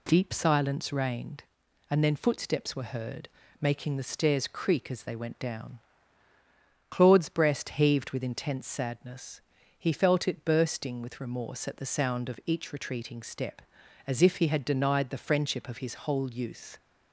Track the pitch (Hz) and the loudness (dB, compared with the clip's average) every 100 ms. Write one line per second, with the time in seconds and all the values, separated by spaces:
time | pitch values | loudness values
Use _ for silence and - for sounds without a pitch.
0 | - 175 185 - 165 147 139 139 - 143 | 4 2 4 0 2 4 2 -2 -4 -2
1 | 131 120 - 147 _ _ _ _ _ 147 | -2 -4 -8 -12 _ _ _ _ _ 2
2 | 151 147 240 226 - 143 - - 120 120 | 4 4 0 0 -2 -4 -2 -8 -6 -6
3 | 113 - - _ _ _ 147 147 151 135 | -6 -10 -14 _ _ _ 0 0 -2 -4
4 | 127 - 156 143 - - - 160 - 127 | -6 0 2 2 -2 -4 0 0 0 -10
5 | - 113 117 - 127 110 117 120 _ _ | -8 -8 -8 -8 -8 -8 -10 -16 _ _
6 | _ _ _ _ _ _ _ _ _ - | _ _ _ _ _ _ _ _ _ 6
7 | 180 190 160 - 151 143 - - 147 143 | 8 8 6 2 2 2 -6 2 4 4
8 | - 131 123 120 - 135 - - 120 120 | 0 -4 -4 -4 -4 -6 -6 -6 -6 -8
9 | 123 123 - - _ _ _ _ 170 156 | -14 -16 -16 -18 _ _ _ _ -2 2
10 | 185 180 - - - 156 165 - 131 123 | 4 4 2 -2 2 4 2 0 -6 -6
11 | 120 - 123 123 117 127 - - 135 - | -10 -8 -6 -6 -6 -6 -8 -8 -6 -2
12 | 131 123 123 117 - 165 - 147 - 123 | 0 0 -4 -6 -4 -4 -4 -10 -6 -6
13 | - 120 - - 123 - - - - - | -6 -12 -12 -6 -8 -8 -20 -20 -20 -14
14 | - 123 180 - 160 147 139 135 139 143 | -6 4 4 6 0 2 0 0 2 2
15 | 135 131 - 147 147 123 - 117 123 - | 0 -6 0 0 0 -4 -8 -8 -8 -6
16 | - 139 135 120 117 110 - - _ _ | -2 -2 -2 -4 -8 -8 -18 -20 _ _
17 | _ | _